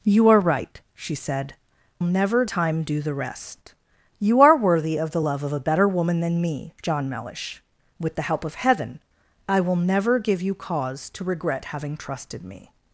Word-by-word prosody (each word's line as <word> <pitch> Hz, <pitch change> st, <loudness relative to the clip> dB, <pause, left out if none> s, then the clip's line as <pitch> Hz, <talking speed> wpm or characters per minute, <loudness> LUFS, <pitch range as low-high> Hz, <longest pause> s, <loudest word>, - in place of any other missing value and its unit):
"You 220 Hz, +1 st, +6 dB
are 220 Hz, -1 st, +9 dB
right," 165 Hz, -8 st, -1 dB
she 160 Hz, -, -7 dB
said; 135 Hz, -1 st, -5 dB, 0.5 s
"never 195 Hz, +8 st, +2 dB
time 165 Hz, -7 st, -1 dB
do 150 Hz, -1 st, -3 dB
the 150 Hz, -1 st, -4 dB
rest. 140 Hz, -, -9 dB, 0.5 s
You 225 Hz, +5 st, +4 dB
are 305 Hz, +3 st, +11 dB
worthy 165 Hz, -, +1 dB
of 160 Hz, 0 st, -3 dB
the 170 Hz, 0 st, -1 dB
love 145 Hz, -2 st, -2 dB
of 145 Hz, 0 st, -4 dB
a 145 Hz, -, -2 dB
better 160 Hz, +8 st, +3 dB
woman 175 Hz, -3 st, 0 dB
than 170 Hz, 0 st, -1 dB
me, 165 Hz, -1 st, -5 dB
John 145 Hz, -5 st, -2 dB
Mellish; 120 Hz, -4 st, -8 dB, 0.4 s
with 160 Hz, -1 st, -4 dB
the -, -, -3 dB
help 160 Hz, -1 st, -2 dB
of 160 Hz, -1 st, -7 dB
Heaven, 255 Hz, 0 st, 0 dB, 0.5 s
I 195 Hz, -1 st, +3 dB
will 180 Hz, 0 st, 0 dB
never 195 Hz, +8 st, +2 dB
give 205 Hz, -5 st, -1 dB
you 195 Hz, +1 st, -1 dB
cause 145 Hz, -8 st, -6 dB
to 195 Hz, -, -10 dB
regret 170 Hz, -6 st, -3 dB
having 150 Hz, 0 st, -7 dB
trusted 135 Hz, -8 st, -10 dB
me." 95 Hz, 0 st, -17 dB
170 Hz, 185 wpm, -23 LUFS, 150-195 Hz, 0.5 s, are